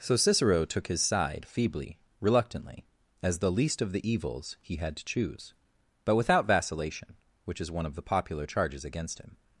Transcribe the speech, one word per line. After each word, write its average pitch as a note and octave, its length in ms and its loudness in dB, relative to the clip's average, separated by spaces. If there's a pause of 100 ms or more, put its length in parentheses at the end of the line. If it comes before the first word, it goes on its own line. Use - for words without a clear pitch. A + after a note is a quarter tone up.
So - 140 2
Cicero G#2+ 500 4
took - 220 -4
his F2 120 0
side D#2 480 0
feebly, - 520 -2 (200)
reluctantly, F#2+ 680 0 (360)
as F2+ 160 0
the F#2 140 2
least B2 320 0
of G2 80 -4
the G2+ 180 -2
evils C#2 500 -4
he - 180 -6
had D#2 200 -4
to - 80 -16
choose, - 480 -4 (520)
but G#2+ 100 4
without A#2+ 320 4
vacillation, D#2+ 720 0 (280)
which - 160 -6
is D#2+ 80 -4
one E2 160 -2
of D2+ 80 -6
the - 80 -8
popular D#2+ 460 -2
charges C#2+ 360 -2
against E2 360 -8
him. - 180 -20 (240)